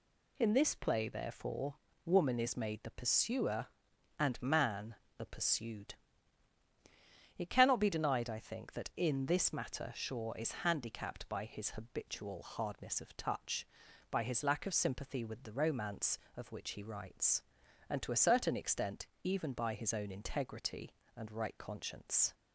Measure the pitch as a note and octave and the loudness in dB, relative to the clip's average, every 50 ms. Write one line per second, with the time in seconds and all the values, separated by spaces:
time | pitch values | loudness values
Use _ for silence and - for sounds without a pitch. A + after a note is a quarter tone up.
0 | _ _ _ _ _ _ _ - A#3+ G#3 G#3+ C4 D4+ - - - - - A#2+ A2+ | _ _ _ _ _ _ _ 4 4 6 8 6 6 4 2 0 2 2 2 2
1 | A2 A2+ A#2 A2 A#2 A#2 - - - A#2 A#2 A#2 C3 C#3+ C#3 _ _ _ _ _ | 2 0 -2 -4 -4 -4 -6 -4 -4 -4 -2 -2 -2 -4 -4 _ _ _ _ _
2 | _ E3 F3 F#3+ D#3+ C3+ B2 A#2 A#2 A#2+ - B2+ A2+ G#2+ G#2+ G#2+ - A2+ - - | _ 4 6 6 6 6 2 2 0 0 -2 -2 -2 -2 -2 -4 -8 -10 -8 -4
3 | - - - - - - A#3+ C4+ G3 A#2+ G#2 A2 B2 - _ _ _ _ _ _ | -2 0 2 2 2 2 0 0 2 0 0 -2 -4 -6 _ _ _ _ _ _
4 | _ _ _ - D3 C#3 A#2+ - - C3 D#3 D#3+ C#3 A#2 G2+ G2 G#2 A2+ A#2 - | _ _ _ 0 0 0 0 -2 0 2 4 4 4 2 0 -4 -6 -8 -12 -14
5 | _ _ _ - A#2 - - - - - - - A2 A#2 A2 G#2 G2+ - - - | _ _ _ -10 -8 -8 -6 -4 0 0 0 0 -2 -6 -6 -8 -10 -12 -14 -16
6 | _ _ _ _ _ _ _ _ _ _ _ _ _ _ _ _ _ - - - | _ _ _ _ _ _ _ _ _ _ _ _ _ _ _ _ _ -20 -20 -20
7 | - - - - - - _ - F3 - - - B3+ C#4 C4 G3+ G#3 G3+ F3 D#3+ | -20 -20 -20 -20 -20 -20 _ -8 -6 2 8 8 8 8 8 4 4 2 4 2
8 | D#3 D3 C3+ B2 A#2+ - A2 A2 - - G2 G2+ G#2 - - - - - _ - | 2 4 2 2 0 -2 -4 -6 -6 -8 -10 -8 -8 -8 -8 -6 -8 -6 _ 2
9 | F3+ D#3+ C#3 C3+ C3+ C3 F3 F#3+ - - - C#3 A2+ - - - D3 B2+ A#2+ - | 2 4 4 2 4 4 4 2 2 0 0 -2 -4 -6 -6 -6 -6 -6 -6 -6
10 | - - C3+ A#2+ A2+ A2+ - - A3+ - - - - F3 E3 D3 A#2+ A2+ - - | -6 -4 -4 -2 -2 -4 -4 -4 -6 -6 -6 0 0 2 2 2 -2 -6 -6 -6
11 | - F2 - - - - A2 G2+ G#2+ A2+ - - - - - - A2+ - _ A2+ | -6 -6 -6 -8 -6 -4 -4 -4 -4 -6 -8 -6 -6 -4 -6 -6 -8 -4 _ -6
12 | - _ - - A2 G2+ F#2+ E2+ - - - - A2+ G#2 G2+ _ - - - - | -4 _ -8 -6 -6 -6 -6 -6 -8 -8 -4 -4 -2 -2 -4 _ -8 -6 -6 -6
13 | - - - - - - A2 - _ - - - - _ - - - - - - | -6 -8 -12 -6 -2 -2 -2 -2 _ -6 -6 -6 -6 _ -20 -20 -20 -20 -20 -20
14 | - _ - B2 G#2+ A#2 B2 - - C#3+ C#3+ - - - - - - D#3 B2+ - | -10 _ -2 0 0 0 -2 0 2 2 0 2 0 -2 0 2 2 2 0 -2
15 | C#3 - - B2+ A#2 A2 A2+ A#2+ C3+ A2 G#2 B2+ D3+ E3 D3 A#2+ G#2+ G#2 G2+ - | -6 -4 -4 -4 -2 -4 -6 -8 -8 -6 0 2 2 2 2 0 -2 -4 -4 -2
16 | - - - - - - - - A#2+ - A2+ - - - - G#2 G2+ G#2+ G#2+ G2+ | -2 -2 -2 -4 -8 -14 -12 -12 -10 -8 -10 -8 -6 -6 -8 -6 -8 -6 -6 -8
17 | G2 - - - - - - - - _ _ _ _ - - - - _ D3 C3+ | -8 -10 -6 -2 0 0 0 0 -4 _ _ _ _ -20 -20 -20 -4 _ -2 -2
18 | - - A#2+ - - F3 A#3+ B3+ - - B2+ G#2 - - - - A2 G2 G2+ - | 0 0 2 4 6 6 6 6 4 2 0 0 -2 -2 0 0 0 -2 -2 -8
19 | - _ _ _ - F3+ F#3+ F#3 - C#3+ B2 A#2+ A#2 A2+ A2 - B2 C3 A#2+ G#2+ | -12 _ _ _ -2 0 0 0 0 -4 -2 -2 -2 -2 -2 -2 -2 -2 0 -2
20 | G#2 G2+ F#2+ G2 G#2+ - - D3 C3 - - A2 - - - - - - _ _ | -2 -4 -6 -6 -4 0 0 0 0 -2 -6 -6 -6 -6 -6 -6 -8 -10 _ _
21 | _ _ - - A2+ G#2+ A2 A2 A2 - - _ - - G#2 G2+ - - - - | _ _ -10 -10 -10 -6 -4 -4 -4 -4 -4 _ -8 -8 -6 -6 -6 -8 -8 -10
22 | - - - - - - - _ _ _ | -8 -2 0 2 2 0 -2 _ _ _